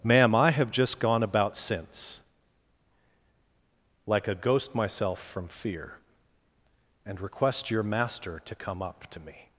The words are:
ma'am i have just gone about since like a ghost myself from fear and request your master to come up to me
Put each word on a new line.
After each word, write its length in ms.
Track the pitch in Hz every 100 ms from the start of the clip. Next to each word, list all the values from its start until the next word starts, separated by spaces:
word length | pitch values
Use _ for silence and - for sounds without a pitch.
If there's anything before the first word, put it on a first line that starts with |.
ma'am 300 | 113 123 120
i 160 | 113 156
have 220 | 143 123
just 260 | 123 127 -
gone 240 | 117 113
about 340 | 107 107 101
since 640 | - - 92 82 - - - _ _ _ _ _ _ _ _ _ _ _ _ _ _ _ _ _ _ -
like 200 | 104 -
a 60 |
ghost 400 | 92 120 131 -
myself 460 | 120 104 - 101 90
from 260 | - - 87
fear 500 | - 113 85 71 - _ _ _ _ _ _ _ _ _ _
and 160 | 101 95
request 520 | 95 - 135 - -
your 100 | 113
master 580 | 104 110 120 - 92 80
to 80 | -
come 260 | 110 - 90
up 280 | 92 - -
to 120 | 87
me 280 | 76 - -